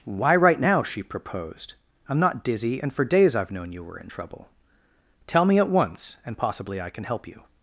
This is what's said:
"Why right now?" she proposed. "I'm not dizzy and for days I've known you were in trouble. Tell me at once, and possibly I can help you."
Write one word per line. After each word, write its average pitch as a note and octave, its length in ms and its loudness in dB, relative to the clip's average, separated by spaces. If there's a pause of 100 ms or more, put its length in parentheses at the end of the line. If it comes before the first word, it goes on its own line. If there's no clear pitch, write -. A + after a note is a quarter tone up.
"Why A#2 320 2
right F3 240 6
now?" E3+ 240 2
she - 200 -8
proposed. - 720 -12 (340)
"I'm C#3 100 0
not E3+ 240 0
dizzy A#2 380 -2
and C#3 120 -6
for C#3 120 0
days F#3 300 4
I've G2 160 -2
known F2+ 200 -8
you F2 120 -12
were E2+ 160 -14
in - 100 -18
trouble. - 440 -14 (760)
Tell E3+ 180 4
me G3 140 6
at G3 100 4
once, D#3+ 560 0
and A#2 120 -8
possibly G2+ 440 -4
I F2+ 80 -8
can G#2+ 140 -12
help A2+ 240 -6
you." - 160 -18 (200)